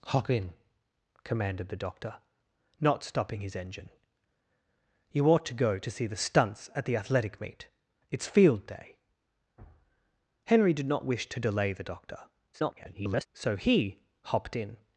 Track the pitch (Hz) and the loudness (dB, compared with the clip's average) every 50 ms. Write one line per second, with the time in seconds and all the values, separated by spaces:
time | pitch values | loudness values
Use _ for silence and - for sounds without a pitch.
0 | - - - 135 113 - 127 113 95 90 - _ _ _ _ _ _ _ _ _ | -4 0 0 0 2 0 -2 -2 -2 -6 -12 _ _ _ _ _ _ _ _ _
1 | _ _ _ _ _ - - 113 104 98 98 92 92 92 101 98 98 92 - _ | _ _ _ _ _ -4 -2 -2 -2 -2 -4 -6 -8 -8 -8 -8 -8 -10 -8 _
2 | - 110 - - _ _ _ _ _ _ _ _ _ _ _ _ 147 151 135 - | -12 -12 -12 -14 _ _ _ _ _ _ _ _ _ _ _ _ 2 2 2 0
3 | - - - 135 110 - 117 101 101 98 - 92 90 92 98 - 90 85 _ _ | -6 -6 -4 -4 -4 -4 -6 -8 -8 -8 -8 -8 -10 -10 -12 -14 -16 -18 _ _
4 | _ _ _ _ _ _ _ _ _ _ _ _ _ _ _ _ _ _ _ _ | _ _ _ _ _ _ _ _ _ _ _ _ _ _ _ _ _ _ _ _
5 | _ _ - 143 143 151 165 156 - - 123 117 127 110 98 92 - 117 - - | _ _ -2 2 6 6 6 4 2 -4 -2 0 0 0 0 -2 -6 -8 -6 -6
6 | 120 101 104 - - - - 156 123 101 107 - - - - 143 127 - 120 110 | -6 -6 -4 -6 -6 4 4 4 4 4 -2 -10 -16 -10 -8 -8 -4 -2 -4 -4
7 | 101 - 131 127 110 101 - - 107 90 - _ - _ _ _ _ _ _ _ | -2 0 0 0 0 -2 -8 -12 -14 -14 -14 _ -20 _ _ _ _ _ _ _
8 | _ _ - - - - - 208 196 160 120 98 - - 98 - - - - _ | _ _ -10 -8 -8 2 6 8 8 8 6 4 -4 -12 -16 -16 -16 -20 -20 _
9 | _ _ _ _ _ _ _ _ _ _ _ - - - - _ _ _ _ _ | _ _ _ _ _ _ _ _ _ _ _ -20 -20 -20 -20 _ _ _ _ _
10 | _ _ _ _ _ _ _ _ _ - 226 226 208 185 160 147 139 135 147 - | _ _ _ _ _ _ _ _ _ 4 4 6 6 4 2 2 0 -2 -2 -2
11 | - 131 123 110 - - - 120 113 113 101 104 101 98 95 - 92 - 87 - | 0 -2 -2 -2 -4 -8 -6 -2 -2 0 2 2 0 0 -2 -4 -8 -10 -10 -12
12 | _ - - - - _ _ _ _ _ _ - 156 127 - - - - 92 101 | _ -16 -16 -16 -18 _ _ _ _ _ _ -4 -4 -4 -4 -10 -20 -18 -10 -6
13 | 101 104 98 - - _ _ - - 123 104 95 - 240 254 196 110 98 - _ | -4 -2 -2 -2 -4 _ _ -6 -4 -4 -4 0 2 4 4 4 2 0 -6 _
14 | _ _ _ _ _ - - 110 - - - 123 107 101 113 - _ _ _ | _ _ _ _ _ -4 -4 -4 -2 -4 -8 -8 -8 -8 -12 -18 _ _ _